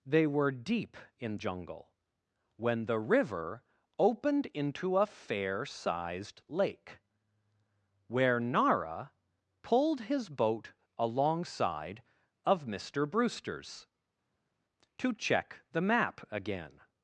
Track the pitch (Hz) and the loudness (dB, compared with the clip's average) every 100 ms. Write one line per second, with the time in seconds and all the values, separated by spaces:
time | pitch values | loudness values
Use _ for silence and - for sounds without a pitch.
0 | 135 156 156 143 139 131 117 233 110 - | 4 4 6 4 2 0 -2 -2 -2 -12
1 | - _ 117 104 104 90 82 80 - _ | -20 _ -6 -4 -4 -6 -8 -12 -16 _
2 | _ _ _ _ _ - 117 117 113 110 | _ _ _ _ _ -2 0 0 0 0
3 | 113 247 185 92 80 113 _ _ _ - | 4 2 2 -4 -6 -10 _ _ _ 2
4 | 196 226 - 202 - 151 143 139 185 185 | 2 4 0 0 -2 -2 -4 -2 0 2
5 | 208 - - 107 95 98 139 - - 85 | 0 -2 -6 -2 0 -2 -6 -6 -4 -4
6 | 85 90 101 - - 165 175 - - - | -4 -6 -8 -16 -8 -2 -2 -2 -20 -20
7 | _ _ _ _ _ _ _ _ _ _ | _ _ _ _ _ _ _ _ _ _
8 | _ 120 131 120 120 165 240 107 80 85 | _ 2 4 4 2 4 4 2 0 -8
9 | 139 _ _ _ _ _ - 233 311 285 | -12 _ _ _ _ _ 2 2 4 0
10 | 208 285 208 139 110 113 - _ _ - | -2 -4 -4 0 0 0 -6 _ _ -4
11 | 117 123 147 165 175 - 101 76 78 104 | -2 2 2 0 -4 -2 -2 -2 -8 -10
12 | _ _ _ _ - 185 131 95 - 143 | _ _ _ _ 0 0 0 -6 -4 -2
13 | 147 202 240 - - 78 - - - _ | 0 0 0 -2 -8 -8 -10 -18 -20 _
14 | _ _ _ _ _ _ _ _ _ - | _ _ _ _ _ _ _ _ _ -4
15 | 254 220 - 101 - - _ 165 190 233 | -2 -2 0 0 0 -20 _ -2 2 2
16 | 120 - - 104 95 95 76 - - _ | 2 -4 -8 -6 -4 -6 -6 -16 -20 _